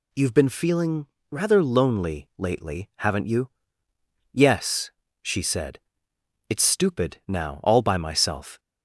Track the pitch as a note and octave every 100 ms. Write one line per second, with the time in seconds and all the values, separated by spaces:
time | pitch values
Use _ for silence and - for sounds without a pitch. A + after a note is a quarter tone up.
0 | _ - C3+ C3 C#3 - E3+ E3+ E3+ D#3
1 | D3 _ _ C#3+ G#3+ G#3 D3 A#2+ C3 A2
2 | E2+ D2+ - - F#2 F2 D#2+ D#2+ F#2+ _
3 | G#2 G2 F2 A#2 C3 _ _ _ _ _
4 | _ _ _ B2 C#3 G#2 - - - _
5 | _ _ - F2+ - - C#2+ - _ _
6 | _ _ _ _ _ G#2+ - - F#3+ -
7 | E2 - - F#2 D#2 C#2 - A#2+ G#2+ F#2
8 | D#2+ D#2+ - C#2 - - _ _